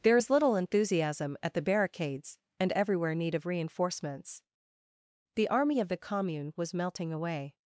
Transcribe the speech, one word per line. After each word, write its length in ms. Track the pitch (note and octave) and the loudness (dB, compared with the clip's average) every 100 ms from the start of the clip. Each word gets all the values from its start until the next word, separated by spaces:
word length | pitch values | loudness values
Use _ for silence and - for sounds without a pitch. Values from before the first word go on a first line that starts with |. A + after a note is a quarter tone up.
There 140 | A3 A#3+ | 6 4
is 140 | A3+ | 4
little 260 | C#4+ D4 G3+ | 4 4 2
enthusiasm 800 | F3+ G#3 G#3 E3+ D3+ D3 C#3+ C#3 | 2 2 2 2 0 -2 -6 -4
at 100 | E3 | -4
the 80 | E3+ | -2
barricades, 760 | D3+ G#3 F#3+ - D3+ C3+ - - _ _ | 0 0 0 -2 -6 -6 -10 -20 _ _
and 140 | F#3 | 0
everywhere 420 | - G#3 F#3 E3 | 0 2 2 0
need 200 | D#3+ E3+ | 0 0
of 120 | D#3+ E3+ | -2 -2
reinforcements. 960 | F3 D#3+ - F3+ - D3+ C#3 - - _ _ _ _ _ _ _ _ _ - | -4 -4 -2 -2 -2 -8 -10 -14 -18 _ _ _ _ _ _ _ _ _ -2
The 120 | G#3+ | 2
army 280 | A#3+ D4 C#4 | 2 2 2
of 100 | F3+ | 0
the 80 | F3 | -4
Commune 560 | - G3+ F#3+ D3+ C#3+ D#3+ | -4 -2 -2 -2 -6 -6
was 180 | E3 | -4
melting 380 | F3 F3+ - E3 | -2 -4 -4 -6
away. 440 | D#3 E3+ D#3 C#3+ _ _ | -4 -4 -6 -8 _ _